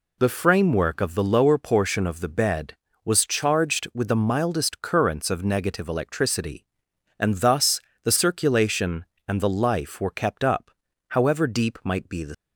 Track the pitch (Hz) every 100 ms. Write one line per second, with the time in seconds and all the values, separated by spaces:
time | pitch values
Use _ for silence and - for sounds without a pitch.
0 | _ _ 123 - 170 190 196 107 82 -
1 | 92 87 98 113 139 151 - 110 95 -
2 | 90 80 85 82 110 80 73 - _ _
3 | - 110 - - 143 156 160 - - 120
4 | 110 113 110 131 170 165 - - - 175
5 | 113 78 - 87 98 98 92 - 80 82
6 | - - 135 - 82 69 _ _ _ _
7 | _ _ 104 95 120 135 - - _ _
8 | 117 - 175 175 151 117 107 - 92 82
9 | - _ - 101 101 95 120 101 71 -
10 | 98 - 107 _ 135 107 _ _ _ _
11 | _ 127 131 151 151 110 113 - 98 92
12 | - 87 73 73 _